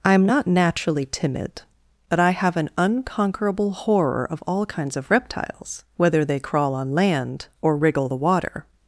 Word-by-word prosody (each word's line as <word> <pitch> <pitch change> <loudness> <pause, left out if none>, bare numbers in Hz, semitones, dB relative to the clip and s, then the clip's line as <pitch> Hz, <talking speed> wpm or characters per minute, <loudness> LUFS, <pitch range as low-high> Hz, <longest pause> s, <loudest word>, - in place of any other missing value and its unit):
I 195 - +6
am 190 0 +6
not 255 +7 +2
naturally 170 -5 +2
timid, 135 +1 -5 0.5
but 170 - +1
I 175 0 +6
have 180 -1 0
an 155 -3 -1
unconquerable 205 0 0
horror 195 - +1
of 160 -2 -8
all 190 +4 -1
kinds 145 -9 -6
of 135 +6 -8
reptiles, 240 +3 -2
whether 165 -3 +3
they 145 -2 -1
crawl 145 -1 -1
on 135 +1 -4
land 150 -9 0
or 155 -2 +2
wriggle 145 -4 +1
the 130 0 -4
water." 175 +5 0
170 Hz, 170 wpm, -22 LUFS, 145-195 Hz, 0.5 s, I